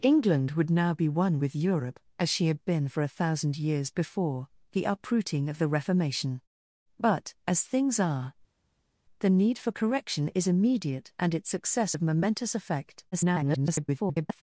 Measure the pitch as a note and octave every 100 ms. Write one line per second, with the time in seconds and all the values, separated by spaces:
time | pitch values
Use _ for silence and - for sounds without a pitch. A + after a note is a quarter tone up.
0 | C4 D4+ A3 D3 C3 D3+ D#3+ E3+ F3 E3
1 | D#3 D3+ F#3+ D3 C#3 D3 F3+ F3 B2 -
2 | _ - F3 - E3 D#3 - E3 C#3 -
3 | D3 - E3 D#3 D3 C#3+ D3+ D3 C#3 -
4 | E3 - E3+ B2+ C3+ - _ F#3+ - G3+
5 | - A#3+ - D3 C#3+ D3+ D#3 D3 C#3+ F3+
6 | D#3 C3 C3+ B2+ _ _ _ _ _ -
7 | A#3 D#3 - - - F3+ - C4 C4+ A#3
8 | F3+ C3+ C3 - - _ _ _ _ _
9 | _ - G3 F#3 G#3 B3 A#3 - A3 C4+
10 | - - D3 F#3 F3+ F3+ A3 B3+ D3+ C3
11 | - - F3 D#3+ - F#3 - B3 G#3 D#3
12 | E3 D#3+ G3 G#3+ A#3+ G#3 - D3 - -
13 | _ F3 F3 F3 C#3 C#3+ C#3+ D#3+ D3 C#3+
14 | G3 E3 D#3 -